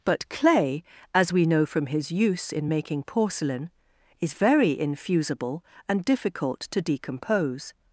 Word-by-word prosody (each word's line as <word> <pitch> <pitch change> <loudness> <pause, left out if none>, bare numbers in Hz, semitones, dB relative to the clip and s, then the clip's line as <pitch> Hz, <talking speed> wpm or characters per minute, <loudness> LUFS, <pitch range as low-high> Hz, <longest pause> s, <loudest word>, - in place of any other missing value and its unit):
But - - 0
clay, 155 - +3 0.3
as 185 -1 +5
we 180 -2 +4
know 160 -1 +4
from 150 -1 -2
his 150 +2 -3
use 190 0 +1
in 155 0 -3
making 155 -2 -2
porcelain, 160 - -2 0.5
is 170 -4 -2
very 215 - +4
infusible 150 -1 -2 0.2
and 200 -2 0
difficult 200 - -1
to 195 - 0
decompose. 145 -1 -2
160 Hz, 135 wpm, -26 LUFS, 145-185 Hz, 0.5 s, as